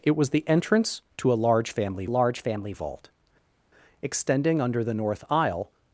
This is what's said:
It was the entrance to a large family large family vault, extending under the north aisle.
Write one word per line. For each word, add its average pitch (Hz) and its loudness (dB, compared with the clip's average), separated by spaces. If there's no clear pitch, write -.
It 151 4
was 151 0
the 151 0
entrance 214 2
to 127 2
a 120 4
large 113 2
family 98 -4
large 123 0
family 104 -6
vault, 73 -10
extending 147 0
under 120 -2
the 113 -4
north 107 -4
aisle. 113 0